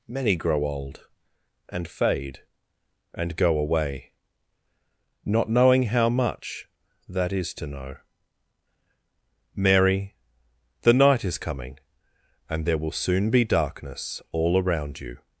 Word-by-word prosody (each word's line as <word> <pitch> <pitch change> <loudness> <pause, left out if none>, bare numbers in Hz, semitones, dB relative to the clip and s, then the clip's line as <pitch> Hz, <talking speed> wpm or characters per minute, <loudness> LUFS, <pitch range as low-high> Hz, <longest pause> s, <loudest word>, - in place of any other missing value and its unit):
Many 120 -5 0
grow 80 -3 0
old, 70 -1 -7 0.6
And 85 -2 -5
fade, 70 -3 -2 0.7
and 85 -1 -5
go 85 -3 +2
away, 75 -3 -2 1.1
not 110 +2 +1
knowing 130 +2 +6
how 115 0 +2
much 120 -1 -3 0.4
That 90 0 -2
is 95 -3 -3
to - - -7
know. 65 -2 -10 1.6
Mary, 95 0 +3 0.7
the 120 - +7
night 135 -1 +5
is 90 - -2
coming, 65 +1 -8 0.7
And 80 0 -3
there 80 -1 +2
will 80 0 -4
soon 95 +4 0
be 120 +1 +4
darkness - - -3
all 85 +3 +2
around 75 -6 -3
you. - - -11
90 Hz, 115 wpm, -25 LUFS, 75-110 Hz, 1.6 s, the